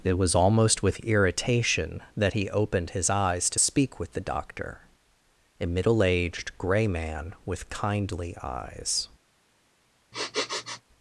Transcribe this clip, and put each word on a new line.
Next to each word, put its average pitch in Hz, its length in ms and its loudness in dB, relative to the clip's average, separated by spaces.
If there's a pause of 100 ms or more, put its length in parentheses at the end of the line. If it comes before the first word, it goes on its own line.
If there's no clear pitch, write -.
It 92 140 2
was 92 160 2
almost 110 480 4
with 95 200 0
irritation 101 1000 0 (160)
that 101 160 2
he 104 160 0
opened 98 420 0
his 92 180 -2
eyes 95 420 2
to - 80 -2
speak - 420 0
with 85 140 -8
the - 80 -6
doctor, - 600 -8 (800)
a 87 80 -4
middle 95 380 4
aged, 87 520 0
gray 101 300 2
man 80 480 -6 (100)
with - 240 -8
kindly 95 720 -4
eyes. - 680 -6 (1900)